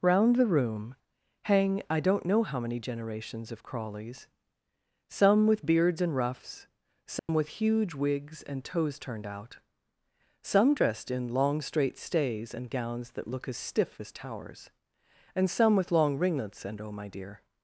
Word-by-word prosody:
Round 200 +7 +6
the 250 -1 +5
room 120 - 0 0.5
hang 195 -1 +3
I 160 0 +1
don't 190 +4 +2
know 205 +5 +4
how 145 - -3
many 120 0 -4
generations 115 -1 -7
of 115 0 -10
Crawleys, 110 +1 -8 0.8
some 205 +2 +6
with 215 -7 +3
beards 165 +2 +3
and 170 -5 +1
ruffs, 125 0 -4 0.4
some 165 - -4
with 155 +3 -1
huge 220 -4 +2
wigs 145 +1 -2
and 135 -2 -7
toes 155 -4 -2
turned 110 -7 -8
out, 100 +3 -10 0.8
some 235 +9 +5
dressed 115 - 0
in 125 -1 -2
long 140 +5 +1
straight 140 -1 -1
stays 120 -9 -2
and 120 0 -8
gowns 120 -1 -5
that - - -8
look 130 +2 -6
as 125 - -5
stiff - - -2
as - - -10
towers, - - -11 0.7
and 185 0 +2
some 220 +2 +5
with 185 -2 +1
long 150 -4 +4
ringlets, 145 - -2
and 105 +2 -7
oh, 105 -1 -9
my 105 0 -9
dear! 100 +1 -12
140 Hz, 165 wpm, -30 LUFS, 115-180 Hz, 0.8 s, Round